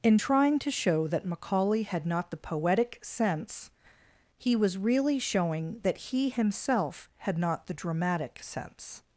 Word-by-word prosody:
In 225 Hz, -2 st, +8 dB
trying 275 Hz, +6 st, +5 dB
to 285 Hz, +1 st, -2 dB
show 160 Hz, -, +2 dB
that 165 Hz, +1 st, -2 dB
Macaulay 195 Hz, +4 st, 0 dB
had 180 Hz, -6 st, -4 dB
not 175 Hz, +1 st, -2 dB
the 165 Hz, -, -7 dB
poetic 175 Hz, +10 st, 0 dB
sense 205 Hz, -9 st, -3 dB, 0.7 s
he 245 Hz, -1 st, +2 dB
was 205 Hz, -4 st, +2 dB
really 265 Hz, +7 st, +2 dB
showing 170 Hz, -3 st, -1 dB
that 185 Hz, -2 st, +1 dB
he 265 Hz, +1 st, -1 dB
himself 225 Hz, -, -1 dB
had 190 Hz, -4 st, -3 dB
not 170 Hz, -1 st, -1 dB
the 180 Hz, -, -6 dB
dramatic 170 Hz, -4 st, -2 dB
sense. -, -, -10 dB
195 Hz, 150 wpm, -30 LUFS, 170-235 Hz, 0.7 s, In